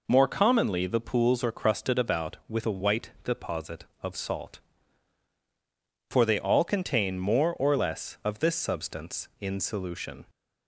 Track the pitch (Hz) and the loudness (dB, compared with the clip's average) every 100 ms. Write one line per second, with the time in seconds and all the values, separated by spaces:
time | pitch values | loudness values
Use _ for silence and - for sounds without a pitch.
0 | - 127 135 - 214 254 123 90 92 113 | 4 4 4 4 4 4 2 0 0 -2
1 | - 120 120 127 120 - 110 104 - 123 | 0 2 4 2 -2 0 0 0 0 0
2 | 113 85 80 - - 110 110 95 101 110 | 0 -2 -2 -8 -6 -2 -2 0 0 0
3 | - - - 120 - 82 82 85 - _ | -4 -10 -4 -4 -4 -6 -6 -12 -14 _
4 | 92 - - 85 - - _ _ _ _ | -8 -6 -6 -6 -6 -16 _ _ _ _
5 | _ _ _ _ _ _ _ _ _ _ | _ _ _ _ _ _ _ _ _ _
6 | _ 131 113 104 95 117 160 196 180 123 | _ 2 4 2 4 2 4 -2 0 0
7 | 98 92 95 117 165 165 143 139 87 80 | 0 -2 0 2 2 0 0 2 0 -2
8 | - - 107 107 165 - - 87 - - | -10 -6 -6 0 -2 0 -4 -4 -6 -8
9 | - - - _ 98 98 - 104 90 85 | -8 -10 -12 _ -6 -4 -4 -4 -4 -6
10 | - 69 - _ _ _ | -10 -12 -18 _ _ _